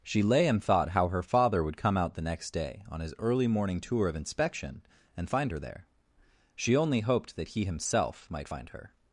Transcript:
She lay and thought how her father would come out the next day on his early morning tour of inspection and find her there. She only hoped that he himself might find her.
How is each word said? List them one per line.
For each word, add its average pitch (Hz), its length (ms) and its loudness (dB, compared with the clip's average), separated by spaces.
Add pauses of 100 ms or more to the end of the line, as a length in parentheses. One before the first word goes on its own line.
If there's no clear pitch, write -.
She 104 200 2
lay 131 240 4
and 107 160 2
thought 87 340 2
how 90 120 4
her 90 120 0
father 110 420 2
would 78 140 -4
come 101 200 2
out 90 180 0
the 82 80 -6
next 82 280 -4
day 76 380 -6
on 80 120 -8
his 80 180 -6
early 123 280 2
morning 101 320 2
tour 107 280 0
of 80 80 -2
inspection 78 680 -6 (320)
and 87 140 -4
find 135 240 -2
her 80 100 -4
there. - 280 -12 (680)
She 120 220 2
only 147 240 2
hoped 117 360 0
that 82 120 -6
he 107 160 -2
himself 87 640 -2
might 73 180 -6
find 64 240 -10
her. - 240 -16 (180)